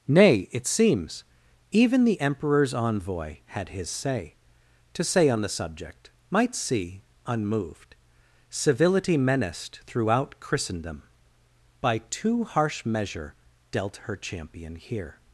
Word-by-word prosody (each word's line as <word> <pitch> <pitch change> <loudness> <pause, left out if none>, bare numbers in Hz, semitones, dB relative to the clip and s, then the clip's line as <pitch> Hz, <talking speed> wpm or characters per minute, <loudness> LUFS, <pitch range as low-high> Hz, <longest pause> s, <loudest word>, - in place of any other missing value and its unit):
Nay, 155 - +8
it 125 - -5
seems, 225 -1 +2 0.5
Even 245 +4 +6
the 215 -8 +3
Emperor's 145 -1 +2
Envoy 95 - -3
had - - -8
his - - -8
say - - -4 0.6
To 180 - -2
say 165 -3 +5
on 115 -3 0
the 100 - -2
subject; 80 -3 -8 0.2
might 230 +5 +2
see, 95 -4 -3 0.2
unmoved, 110 -3 -4 0.5
Civility 170 +4 +3
menaced 130 - -1
throughout 120 +4 0
Christendom 85 - -4 0.8
By 115 -2 +1
too 230 - 0
harsh 155 -7 -1
measure 105 -9 -4 0.4
dealt - - -4
her - - -8
champion 80 +1 -11
here. 80 -6 -10
125 Hz, 115 wpm, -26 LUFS, -, 0.8 s, Nay